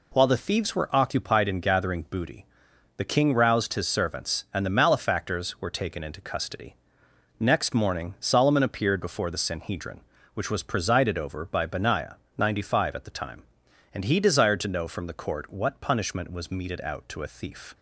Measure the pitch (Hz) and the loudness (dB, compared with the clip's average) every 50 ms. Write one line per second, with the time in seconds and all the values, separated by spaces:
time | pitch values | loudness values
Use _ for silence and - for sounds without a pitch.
0 | _ _ - 131 135 127 131 113 - - 202 226 208 - - 180 - - - 135 | _ _ 4 6 6 6 6 2 2 0 0 0 0 0 -2 -4 -2 2 2 2
1 | 131 - - 127 - - 110 107 104 98 95 90 80 98 95 92 92 92 90 85 | 2 2 0 -4 2 4 4 4 4 2 0 0 2 2 2 4 2 0 -4 -4
2 | 80 _ - 92 85 - 58 55 - _ _ _ _ _ _ _ _ _ _ - | -6 _ -6 -6 -6 -6 -10 -18 -20 _ _ _ _ _ _ _ _ _ _ -8
3 | 101 - - 151 151 147 131 117 117 117 117 117 110 - - 110 90 - - 107 | -6 0 2 2 4 4 4 4 6 6 4 4 2 -2 -4 -4 -2 -2 0 0
4 | 92 82 - 67 71 - - - - _ - 98 98 95 95 117 143 165 151 - | -2 -2 -4 -8 -6 -4 -6 -6 -6 _ -4 -2 -2 0 2 4 4 4 4 2
5 | - - 92 85 - - 90 87 87 - - _ 95 87 - - 95 82 - 82 | 2 -2 -2 -2 -2 -4 -4 -4 -4 -8 -8 _ -8 -8 -6 -6 -6 -6 -6 -8
6 | 80 78 78 - _ - - 85 - - - - - - - _ _ _ _ _ | -8 -8 -10 -12 _ -8 -6 -6 -6 -6 -10 -12 -14 -18 -18 _ _ _ _ _
7 | _ _ _ _ _ _ _ _ 110 120 147 - - - - 117 107 98 90 85 | _ _ _ _ _ _ _ _ 2 2 2 2 2 -2 0 2 2 2 0 -2
8 | 85 90 98 _ - - - 123 131 143 147 143 135 120 - - 110 98 98 92 | -4 -8 -10 _ -2 4 4 6 6 6 6 4 2 0 0 0 2 2 2 2
9 | 82 87 - - 95 87 82 87 - - 85 78 - - 101 80 - - 50 - | -2 -6 -4 -4 -4 -4 -4 -4 -4 -4 -6 -6 -6 -6 -6 -6 -6 -12 -12 -14
10 | _ _ _ _ _ _ _ 110 101 - 107 101 - - - 101 85 98 117 131 | _ _ _ _ _ _ _ -8 -4 -4 -4 -4 -4 -2 -4 -2 2 4 4 4
11 | 139 117 87 82 76 71 71 73 82 - - 90 82 82 - 92 98 117 110 80 | 4 2 0 -2 -4 -6 -8 -10 -8 -4 -2 -2 -2 -2 -2 0 2 2 0 0
12 | - - - _ _ _ _ - 110 107 107 104 101 - - 110 95 78 - - | -2 -8 -14 _ _ _ _ 0 0 0 0 -2 -2 0 0 2 2 0 -2 -6
13 | - - _ - - 64 57 - - _ _ _ _ _ _ _ _ _ - 101 | -12 -10 _ -8 -10 -8 -10 -16 -20 _ _ _ _ _ _ _ _ _ -8 -6
14 | 95 107 156 202 196 202 147 135 117 104 104 92 - 101 90 87 85 80 - - | 0 2 2 4 4 4 6 6 4 4 4 2 0 -2 -2 -2 -4 -4 -6 -8
15 | 87 85 80 - - - 80 73 - - - 98 104 139 - _ - - 135 113 | -8 -8 -8 -8 -6 -4 -4 -6 -6 -10 -6 -4 -4 -4 -4 _ -2 -2 0 0
16 | 95 - - 92 85 - 90 87 85 - 95 92 90 90 87 - - 73 73 - | 0 -2 -4 -6 -6 -6 -8 -8 -6 -6 -6 -6 -4 -6 -8 -6 -6 -8 -8 -8
17 | - - - 82 73 73 - - - 76 67 - - - - _ | -10 -12 -10 -8 -8 -10 -8 -10 -10 -10 -10 -14 -18 -18 -20 _